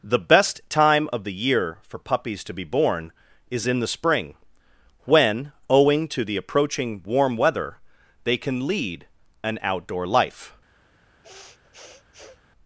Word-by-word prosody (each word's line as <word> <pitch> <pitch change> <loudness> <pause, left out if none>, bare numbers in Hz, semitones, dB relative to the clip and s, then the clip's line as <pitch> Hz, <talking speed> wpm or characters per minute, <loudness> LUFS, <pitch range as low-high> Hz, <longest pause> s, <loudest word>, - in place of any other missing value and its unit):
The - - +1
best - - +5
time 155 0 +4
of 115 -5 -5
the 100 - -6
year 100 -5 0
for - - -14
puppies - - -4
to - - -11
be 95 - -7
born 80 0 -1 0.4
is 125 -1 -3
in 125 0 +1
the 115 - -2
spring, 145 - -1 0.7
when, 125 +8 +4 0.2
owing 145 +4 +5
to 130 -5 -4
the 105 -1 -4
approaching 125 - -2
warm 125 +2 +1
weather, - - 0 0.5
they 120 - +2
can 130 +1 -4
lead 100 - -4 0.4
an 110 0 -4
outdoor 90 -1 -4
life. - - 0
120 Hz, 135 wpm, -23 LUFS, 100-140 Hz, 0.7 s, best